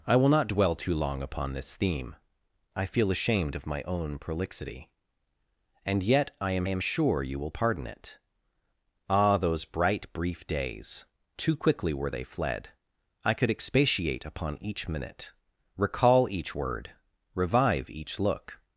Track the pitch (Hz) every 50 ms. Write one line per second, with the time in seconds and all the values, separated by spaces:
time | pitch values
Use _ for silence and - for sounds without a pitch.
0 | _ - 113 127 131 139 147 156 127 107 104 98 101 85 82 - - 95 87 78
1 | 76 71 69 67 67 - - 76 71 69 67 67 65 - - - 98 95 82 67
2 | 64 58 - - _ _ _ _ _ _ _ _ _ _ _ 101 98 - - 117
3 | 110 95 92 - - - 113 101 82 73 67 71 - 78 73 71 - - 90 87
4 | 82 73 73 71 - - 80 82 95 - - - - 65 - - - _ _ _
5 | _ _ _ _ _ _ _ _ _ _ _ _ _ _ _ _ _ 95 98 98
6 | 92 104 127 143 143 - _ _ 98 95 92 92 90 95 95 92 - - - -
7 | 156 131 90 69 69 65 67 69 73 80 - - 117 117 107 - - 57 - _
8 | - - - _ _ _ _ _ _ _ _ _ _ _ _ _ _ _ _ _
9 | _ - 95 101 104 104 101 92 90 85 82 80 - _ - 82 85 92 107 95
10 | - - _ 82 85 90 87 - - - 80 71 67 64 53 53 - - - -
11 | - _ _ _ _ _ _ - - 160 156 - - 156 143 - - 85 73 67
12 | 71 71 65 62 65 - - - 80 71 58 50 - - _ _ _ _ _ _
13 | _ _ _ _ _ 117 113 - 127 113 107 - - - - 131 147 139 - -
14 | 87 76 65 60 - 76 - - 85 78 73 - 87 104 98 - - - 80 71
15 | 62 - - - - - _ _ _ _ _ _ _ _ _ - 101 - - -
16 | - 120 127 127 127 - 101 87 73 - - 73 69 65 60 55 - - - _
17 | _ _ _ _ _ _ _ 92 90 85 101 123 135 123 92 69 64 - - 78
18 | 76 - - - 98 101 78 - _ - - - _ _ _